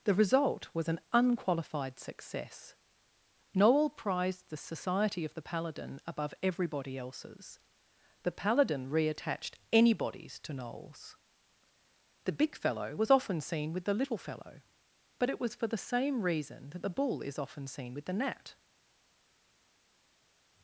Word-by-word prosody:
The 205 - +4
result 235 +8 +4
was 165 0 -1
an 165 0 0
unqualified 175 - +2
success. - - -9 0.8
Noel 260 +10 +7
prized 185 -3 -2
the 155 - -7
society 180 +4 -1
of 155 - -6
the 160 - -8
Paladin 165 -4 -5
above 150 -3 -4
everybody 165 -8 -1
else's; 130 0 -11 0.6
the 180 - +1
Paladin 200 - +2
reattached 155 0 -1
anybody's 230 0 +4
to 155 - -8
Noel's. 125 -3 -10 1.1
The - - 0
big 305 +1 +1
fellow - - -2
was 220 +4 +1
often 220 - +6
seen 155 +1 -3
with 185 0 -3
the 200 - +2
little 245 +2 0
fellow, - - -11 0.6
but 245 - +3
it - - -3
was 240 -3 -1
for 230 - -1
the 225 - -2
same 250 +4 0
reason 155 -6 -2
that 180 +4 -10
the 200 - -3
bull 275 -3 0
is 140 +1 -7
often 140 0 -6
seen 130 -1 -8
with 145 +2 -9
the 185 - -3
gnat. 260 +7 -3
180 Hz, 140 wpm, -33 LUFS, 150-230 Hz, 1.1 s, Noel